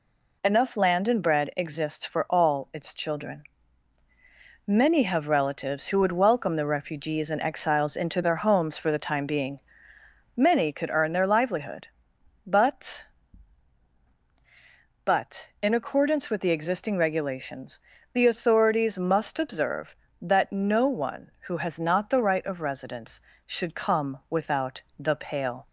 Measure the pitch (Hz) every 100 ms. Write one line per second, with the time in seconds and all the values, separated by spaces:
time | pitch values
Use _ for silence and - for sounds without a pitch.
0 | _ _ _ _ 196 214 254 220 185 175
1 | 202 233 165 151 147 - 170 151 151 -
2 | - 165 - 180 165 143 - 156 - -
3 | - 151 135 147 151 _ _ _ _ _
4 | _ _ _ _ - _ - 208 285 330
5 | 196 175 147 147 139 135 135 147 - 196
6 | 190 175 202 247 185 160 147 147 - 151
7 | 156 156 156 151 156 151 165 151 147 -
8 | 170 - 170 165 214 196 160 - 160 151
9 | - 147 143 147 135 139 _ _ - -
10 | - _ _ - 302 302 156 - 165 160
11 | 156 175 190 214 254 175 120 71 - _
12 | _ _ _ _ - 190 254 - - -
13 | - _ _ - - _ _ _ _ _
14 | _ _ _ _ _ _ - _ _ _
15 | - 175 - - - _ 208 233 - 277
16 | 285 302 - 208 185 160 165 180 - 196
17 | 160 156 143 131 - 131 135 - _ _
18 | _ 247 240 220 240 220 220 220 226 185
19 | 180 196 214 - 311 175 131 76 - _
20 | _ _ 175 190 - 196 202 214 269 202
21 | 131 - - _ - 170 170 160 165 185
22 | 208 262 214 190 - 175 151 131 120 123
23 | 113 - _ _ - - 170 - - 170
24 | 139 135 _ 165 151 139 131 - _ -
25 | 147 143 - 143 131 123 -